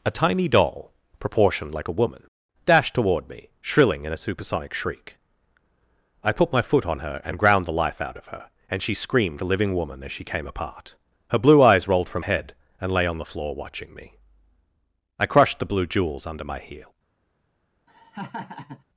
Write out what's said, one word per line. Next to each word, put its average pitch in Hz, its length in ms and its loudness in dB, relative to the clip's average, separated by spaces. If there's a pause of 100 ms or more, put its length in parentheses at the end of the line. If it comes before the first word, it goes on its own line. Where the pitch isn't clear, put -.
A 110 80 0
tiny 185 360 0
doll, 90 460 2 (260)
proportioned 85 560 0
like 76 120 -8
a 85 100 -6
woman, 107 260 -2 (420)
dashed 160 300 4
toward 92 340 0
me, - 200 -18 (120)
shrilling 92 420 2
in 76 80 -6
a 80 60 -4
supersonic 85 560 -6
shriek. - 440 -10 (1040)
I 104 80 2
put - 220 0
my 120 100 2
foot - 240 0
on 78 120 -4
her 71 240 -8
and 78 140 -8
ground 98 300 4
the 82 40 -4
life 80 300 -2
out 67 160 -8
of - 100 -20
her, - 180 -14 (220)
and 95 140 -6
she 101 140 -4
screamed 95 480 -2
a 90 100 -2
living 95 240 0
woman 69 280 -6
as 67 80 -12
she - 140 -12
came 76 220 -8
apart. - 480 -12 (340)
Her 117 100 0
blue 143 220 8
eyes 104 260 6
rolled 92 220 2
from 87 140 -6
head 82 360 -4 (260)
and 92 100 -4
lay 90 140 0
on 85 140 -4
the 78 80 -10
floor 76 280 -8
watching - 400 -14
me. - 200 -20 (1040)
I 101 60 0
crushed - 340 6
the 98 60 -2
blue 92 200 0
jewels 80 400 -2
under 78 200 -10
my 71 140 -8
heel. - 340 -18 (2000)